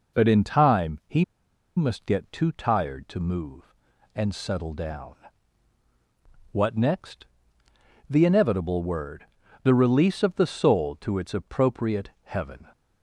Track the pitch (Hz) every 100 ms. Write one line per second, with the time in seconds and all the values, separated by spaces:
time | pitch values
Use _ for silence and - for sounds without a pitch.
0 | _ - 113 107 98 147 151 107 82 78
1 | _ 151 180 _ _ _ _ - 143 -
2 | - 98 - - 165 - - 107 76 67
3 | - 90 85 90 73 65 _ _ _ _
4 | _ 107 107 95 - 95 80 78 80 73
5 | 64 - - _ _ _ _ _ _ _
6 | _ _ _ - - 98 104 110 123 180
7 | - - - _ _ _ _ _ _ _
8 | _ 143 170 196 156 95 87 87 87 85
9 | 71 78 - _ _ _ 131 127 123 131
10 | 185 - 196 - 175 - 156 98 73 73
11 | - 98 90 101 - - 131 - 113 104
12 | 101 _ _ 101 71 69 - _ _ _